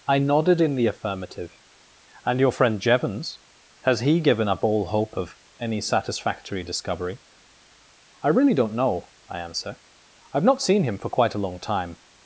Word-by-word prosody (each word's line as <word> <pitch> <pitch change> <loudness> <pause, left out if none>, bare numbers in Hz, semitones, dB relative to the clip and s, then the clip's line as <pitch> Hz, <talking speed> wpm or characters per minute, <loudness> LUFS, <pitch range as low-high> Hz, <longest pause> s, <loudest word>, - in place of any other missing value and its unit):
I 140 0 +4
nodded 155 +5 +4
in 155 -4 +3
the 120 -3 +2
affirmative. 95 -5 -6 0.7
"And 125 - +1
your 135 -1 +5
friend 115 -4 +2
Jevons? 120 +4 0 0.4
Has 125 -4 +2
he 150 +6 +4
given 120 -9 +3
up 95 - -1
all 105 -3 +1
hope 110 +2 -2
of 90 -3 -6 0.2
any 115 -2 -3
satisfactory 95 -1 -3
discovery?" 90 +1 -5 1.0
"I - - +3
really 265 +1 +5
don't 110 - +1
know," 120 -7 -1 0.2
I 85 - -7
answer. 85 -1 -7 0.5
"I've - - +1
not 270 +1 +5
seen 205 -6 +4
him 110 -6 -2
for - - -7
quite - - +2
a - - -3
long 90 -3 -5
time. 85 -1 -4
115 Hz, 165 wpm, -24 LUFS, 95-140 Hz, 1.0 s, your